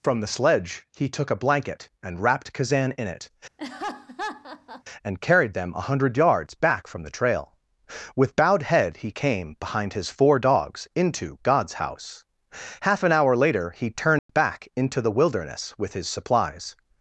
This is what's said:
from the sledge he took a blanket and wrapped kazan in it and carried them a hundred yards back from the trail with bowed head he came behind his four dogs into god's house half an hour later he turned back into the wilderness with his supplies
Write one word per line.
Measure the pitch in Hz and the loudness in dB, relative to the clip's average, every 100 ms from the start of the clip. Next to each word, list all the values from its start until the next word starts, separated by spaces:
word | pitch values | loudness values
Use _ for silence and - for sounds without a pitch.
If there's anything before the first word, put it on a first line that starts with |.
from | - 120 | 0 0
the | 104 | -2
sledge | - 139 135 87 - _ | 0 2 2 0 -12 _
he | - 135 | -6 -6
took | - 139 | -4 -4
a | |
blanket | 104 127 143 110 80 - _ | -2 0 0 -2 -12 -16 _
and | 95 87 | -12 -2
wrapped | 113 127 - | 0 0 -4
kazan | - 120 139 131 | -6 0 2 0
in | - 104 | -4 -8
it | - - _ - _ 277 - 403 - - 254 415 - 277 302 - 247 - - | -8 -14 _ -20 _ -14 -8 -10 -10 -16 -10 -10 -10 -18 -20 -20 -20 -20 -12
and | 104 95 | -8 -6
carried | - 180 123 | 2 2 2
them | 92 90 | -4 -6
a | 85 95 | -6 -4
hundred | 139 135 117 | 0 0 2
yards | 165 101 78 | 2 2 -2
back | - 160 113 | -2 0 0
from | - 92 | -6 -12
the | 76 - | -12 -2
trail | 123 92 69 _ _ _ _ - - | 0 0 -4 _ _ _ _ -18 -8
with | - 131 | 0 2
bowed | - 160 196 | 4 4 4
head | 127 156 92 78 | 4 2 2 -4
he | 110 | -10
came | - 143 101 80 78 | -2 -2 -2 -6 -10
behind | - 110 101 | -6 -4 -4
his | 104 87 | -4 -8
four | - 139 139 | 4 6 6
dogs | 131 123 73 - - | 4 2 0 -10 -8
into | - 180 - 82 65 | 0 0 0 -8 -2
god's | - 135 101 | 2 2 0
house | - 73 - - - _ _ _ - - - | -6 -6 -6 -16 -18 _ _ _ -18 -16 -4
half | 190 202 | -2 2
an | 180 | 4
hour | 160 139 123 | 4 4 4
later | 151 107 85 | 2 2 -4
he | - 117 | -4 -6
turned | - 160 156 _ | 0 2 2 _
back | - 135 - - | 0 0 -2 -8
into | - 131 - | -4 -2 0
the | 113 | 0
wilderness | 107 165 110 73 58 - - | 2 2 0 -6 -10 -12 -8
with | 98 | -6
his | 98 82 | -6 -6
supplies | - - 117 82 - - - _ _ | -8 2 2 2 -4 -16 -18 _ _